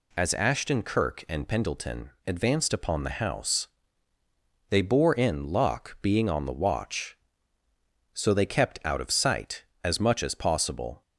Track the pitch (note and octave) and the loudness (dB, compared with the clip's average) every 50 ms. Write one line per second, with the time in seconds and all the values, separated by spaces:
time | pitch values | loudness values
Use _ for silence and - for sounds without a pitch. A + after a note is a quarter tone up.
0 | _ _ _ F#2 F2+ E2+ - - G2+ A#2+ C#3+ - - - D3 A#2 - - - A#2+ | _ _ _ -2 0 0 0 0 0 0 0 0 0 0 -2 -2 -2 0 0 0
1 | D#2+ B1 - - - - E2 D2+ C#2 - G#2+ A2+ A2+ E2 C#2+ - - - A#1+ A#1+ | 0 0 -2 -8 -8 -4 -4 -4 -2 0 0 0 0 0 -4 -4 -6 -8 -8 -8
2 | A#1+ C2+ _ _ _ - F2+ E2 - A#2 C#3 D#3+ - - - - - - E2 D2+ | -10 -14 _ _ _ -6 -2 0 2 2 2 2 0 -2 -2 -2 0 0 0 0
3 | - C2+ - - A#2 F#2+ A#1 - - - - - - _ _ _ _ _ _ _ | 0 -4 -4 -2 -2 -4 -4 -4 -4 -2 -2 -2 -4 _ _ _ _ _ _ _
4 | _ _ _ _ _ _ _ _ _ _ _ _ _ _ G2+ G2 F#2 G2 A#2+ C#3 | _ _ _ _ _ _ _ _ _ _ _ _ _ _ 2 2 4 4 4 4
5 | D#3+ E3+ C#3+ A#2+ B2 A#2 D#2 C#2+ C#2+ C#2+ E2+ A2 C3+ E2 A#1 - _ - - - | 6 4 4 4 2 2 2 0 -4 -2 0 2 2 2 0 -4 _ -18 -18 -4
6 | - G2+ G2+ A2 A2+ G2+ D#2+ D2 C#2 C2+ B1+ C#2 F2 G2 D#2 A1 - _ - - | 0 2 4 4 4 2 0 0 -2 -4 -4 0 0 0 0 0 -4 _ -8 -8
7 | - - - _ _ _ _ _ _ _ _ _ _ _ _ _ _ _ _ _ | -8 -10 -16 _ _ _ _ _ _ _ _ _ _ _ _ _ _ _ _ _
8 | _ _ _ - - G#2+ G2+ G2+ G2 - - - C3 - - - - D#2 C#2+ C2+ | _ _ _ -2 2 2 4 4 2 2 2 2 2 2 0 -8 -4 -4 -2 -2
9 | B1+ - - - - C#3 G#2+ A1 - _ - - _ _ _ _ - F2 E2 - | -2 -2 -2 0 2 0 0 -2 -6 _ -14 -14 _ _ _ _ -2 -2 0 2
10 | G2+ A#2 A#2 - - C#2+ - _ - F2 D#2+ D#2 - - C#2 A#1+ A#1+ A#1 B1 - | 2 2 2 2 -2 -4 -4 _ 0 0 2 2 0 -4 -4 -6 -8 -8 -10 -12
11 | _ _ _ | _ _ _